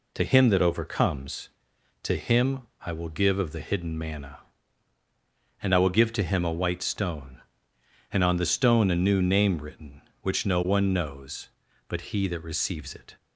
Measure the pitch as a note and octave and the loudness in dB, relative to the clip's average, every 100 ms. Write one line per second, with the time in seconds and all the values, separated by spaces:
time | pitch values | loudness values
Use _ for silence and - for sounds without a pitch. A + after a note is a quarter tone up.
0 | _ - - C3 C3 G2 F2 D#2+ D2+ - | _ -4 4 6 6 4 4 0 -6 0
1 | A2 C#2+ C#2 - - _ _ _ _ _ | 0 0 -8 -12 -16 _ _ _ _ _
2 | - F2 - A#2+ C3 C3+ - _ - E2 | -4 -4 2 2 2 -4 -10 _ -8 -6
3 | E2 D#2 G2 F#2+ E2 D#2 - G2+ E2+ D#2+ | -8 0 0 2 -2 -6 -4 -4 -2 -4
4 | D#2+ D2+ C#2+ C#2 _ _ _ _ _ _ | -6 -8 -12 -16 _ _ _ _ _ _
5 | _ _ _ _ _ _ G2 F2+ F#2 F#2 | _ _ _ _ _ _ 2 4 4 4
6 | A2+ - F2 F#2+ E2+ E2 F2+ F2+ - - | 2 2 0 0 0 0 -2 -2 -6 -4
7 | F#2+ D#2 C#2 C2+ _ _ _ _ _ _ | -4 -4 -10 -18 _ _ _ _ _ _
8 | _ G2 F2+ F2+ F2 - B2 A#2 G2 F2 | _ 0 2 2 -2 2 4 4 4 4
9 | F#2+ G2 F2+ G2 G#2 E2 D2 - D2 C#2+ | 2 2 2 2 2 0 -6 -12 -16 -18
10 | _ _ G2 - G2+ F2+ F2+ G2+ G2 F#2 | _ _ -4 -2 0 0 2 2 2 0
11 | D2+ C#2 C#2 - - _ _ _ _ - | -2 -8 -14 -16 -16 _ _ _ _ -8
12 | - G#2 F#2+ E2+ E2 D#2+ - D#2+ C#2 - | -4 -4 -2 -4 -6 -6 -4 -6 -8 -14
13 | - - _ | -18 -20 _